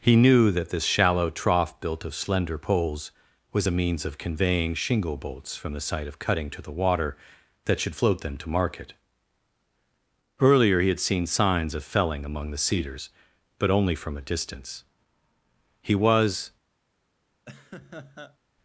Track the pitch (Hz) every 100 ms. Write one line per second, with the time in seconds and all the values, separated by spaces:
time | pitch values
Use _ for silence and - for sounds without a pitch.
0 | - 117 127 127 110 87 82 85 - -
1 | 92 90 85 - 107 87 80 _ 82 80
2 | 82 - - 95 85 78 - 92 82 76
3 | - _ _ _ _ 107 92 87 87 82
4 | 78 73 87 78 92 90 82 80 - 117
5 | 85 71 73 65 - - - 73 - 82
6 | 76 - - 87 73 - 76 76 92 85
7 | 76 - - - _ _ - 92 - 80
8 | 117 92 - 71 82 82 87 - - -
9 | _ _ _ _ _ _ _ _ _ _
10 | _ _ _ _ 135 139 110 92 95 87
11 | - 92 85 - 101 87 80 73 - 107
12 | 85 76 71 73 73 73 - 98 71 65
13 | - _ _ _ _ _ 98 98 98 78
14 | - 71 69 85 - 69 - - _ _
15 | _ _ _ _ _ _ _ _ - 101
16 | 110 113 107 90 - _ _ _ _ _
17 | _ _ _ _ - - _ 185 - 160
18 | 135 - 139 _ _ _